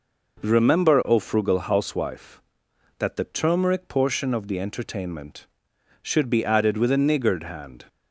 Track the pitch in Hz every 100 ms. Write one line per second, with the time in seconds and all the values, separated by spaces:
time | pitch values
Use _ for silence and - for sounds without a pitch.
0 | _ _ _ - 107 113 117 165 170 139
1 | - 113 - 110 101 92 87 101 - 90
2 | 73 65 - - _ _ _ _ _ _
3 | 101 - - - 160 175 185 185 _ 135
4 | 135 - 135 120 101 92 101 - 117 107
5 | 92 80 73 - _ _ _ _ _ _
6 | - 160 131 117 98 110 107 104 120 139
7 | 143 151 117 90 85 82 69 64 - _
8 | _